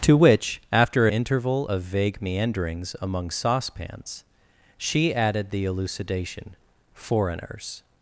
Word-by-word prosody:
To 150 -2 +8
which, 160 -9 +6
after 120 +1 +5
interval 130 +4 0
of 95 -6 -3
vague 100 +3 -2
meanderings 90 -3 -3
among 90 -2 -5
saucepans, 120 +5 -4 0.5
she 160 +2 +1
added 105 -3 0
the 100 -1 -3
elucidation, 95 -1 -5 0.4
"Foreigners." 85 - -4
105 Hz, 105 wpm, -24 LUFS, 95-120 Hz, 0.5 s, To